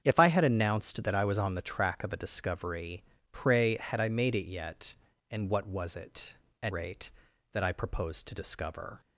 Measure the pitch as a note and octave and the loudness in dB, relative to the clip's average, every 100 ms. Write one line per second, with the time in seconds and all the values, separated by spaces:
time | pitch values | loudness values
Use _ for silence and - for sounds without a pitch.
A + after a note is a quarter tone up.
0 | C#3+ C#3+ E3+ E3+ D3+ A2 G#2+ G#2+ - - | 6 6 6 6 4 4 4 2 0 -2
1 | A2 G2 G2+ G2+ G2 F2+ - - F#2+ - | 0 2 2 2 0 -2 -6 0 0 0
2 | G#2 G2+ - - F#2+ F2 F2 E2+ E2+ F2 | -6 -6 -4 -2 -2 -4 -4 -6 -8 -12
3 | _ _ _ - C3+ A#2+ A2+ A2+ - A2+ | _ _ _ -2 4 4 4 0 -2 -2
4 | A2+ A2+ B2+ A2+ E2+ F2+ D#2+ E2 - - | 0 2 2 0 -2 -8 -8 -10 -14 -16
5 | _ _ _ A2 G2 G2+ G2+ F#2+ F2 F2+ | _ _ _ -6 0 -2 -2 -4 -4 -6
6 | - - - - _ _ A2 F2 F2 - | -6 -10 -12 -18 _ _ -4 -4 -6 -8
7 | - - _ _ _ G#2 F#2 - G2+ - | -12 -14 _ _ _ 0 0 0 -4 -2
8 | E2+ - - - - - D#2 E2 E2+ A2+ | -2 -4 -6 -6 -4 -4 -6 -6 -12 -12
9 | _ | _